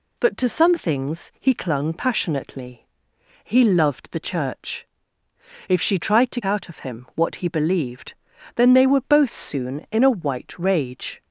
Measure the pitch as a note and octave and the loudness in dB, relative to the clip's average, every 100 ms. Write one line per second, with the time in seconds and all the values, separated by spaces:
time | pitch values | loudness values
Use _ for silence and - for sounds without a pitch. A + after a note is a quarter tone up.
0 | _ _ B3 G#3 B3+ - E4+ E4+ - C#3 | _ _ -2 0 -4 2 2 2 0 -2
1 | C3+ E3 - _ - - F3+ C#3+ D3+ D#3+ | -2 -6 -10 _ -2 0 -2 0 0 -2
2 | C4 - - C#3+ - C3+ B2 B2 _ _ | -4 -2 -2 -4 -4 -12 -12 -16 _ _
3 | _ _ _ _ _ A#3+ A#3 F3 D3+ - | _ _ _ _ _ 2 4 4 2 0
4 | - E3 - F3 C3+ - - - _ _ | -8 -8 -6 -4 -4 -6 -12 -14 _ _
5 | _ _ _ _ _ - - F3+ - F#3+ | _ _ _ _ _ -20 -2 0 0 -2
6 | - A3 B3+ - G3 G3+ - - C3+ A#2 | 2 2 2 -2 -2 -4 -6 -12 -10 -10
7 | B2+ - E3 - F3 D#3 D#3 F#3 B2+ B2 | -10 -2 -2 -2 -4 -2 0 0 -4 -8
8 | - - _ _ - - B3 B3+ C4 C4+ | -18 -20 _ _ -10 2 6 6 6 2
9 | _ D4 C4+ - - C#3 B2+ C#3 - A3 | _ 2 2 -4 -6 -6 -4 -8 -4 2
10 | C4+ G#3 D3+ B2+ - - F#3 F#3 B2+ B2+ | 2 2 -4 -4 -8 -4 0 0 -2 -8
11 | - - _ | -12 -12 _